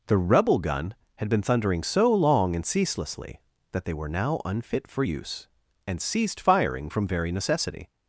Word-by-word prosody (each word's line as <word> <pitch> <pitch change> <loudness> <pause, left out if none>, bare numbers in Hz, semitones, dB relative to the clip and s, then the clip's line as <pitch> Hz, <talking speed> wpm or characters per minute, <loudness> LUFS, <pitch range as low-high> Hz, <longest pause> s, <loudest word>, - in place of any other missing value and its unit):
The 105 - +4
Rebel 90 -2 +5
gun 80 +9 -4 0.2
had 105 - -5
been 110 -2 +2
thundering 100 -6 +1
so 230 +5 +4
long 145 - +4
and 85 - -5
ceaselessly 195 -2 -2 0.3
that 95 0 -4
they 85 - -4
were 75 -1 -7
now 115 - -2
unfit 105 +5 -4
for - - -3
use, - - -4 0.4
and 90 -5 -5
ceased 220 -2 -1
firing 75 - +3
from 100 +6 -2
very 85 -3 -2
necessity. 95 +1 -2
95 Hz, 170 wpm, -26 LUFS, 85-145 Hz, 0.4 s, Rebel